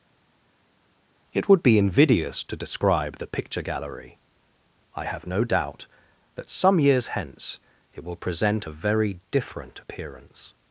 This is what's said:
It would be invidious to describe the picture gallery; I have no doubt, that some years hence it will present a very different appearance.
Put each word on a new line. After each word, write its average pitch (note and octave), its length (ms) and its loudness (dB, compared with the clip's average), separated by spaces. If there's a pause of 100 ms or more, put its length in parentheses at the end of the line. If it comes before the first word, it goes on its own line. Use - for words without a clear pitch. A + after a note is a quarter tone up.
(1300)
It G2+ 160 0
would F#3+ 140 8
be A2+ 140 6
invidious G2 680 4
to - 120 -8
describe D#2+ 600 -2
the - 100 -10
picture - 340 -6
gallery; C#2+ 560 -8 (800)
I D#2 80 -6
have E2 240 -8
no F#2 160 0
doubt, E2+ 420 -2 (500)
that - 140 -12
some F#3 300 4
years C#3 300 4
hence - 500 -8 (340)
it - 120 -12
will F2 100 -6
present G#2 540 -2
a E2 40 -8
very G#2 500 -2 (100)
different - 500 -6
appearance. - 800 -14 (160)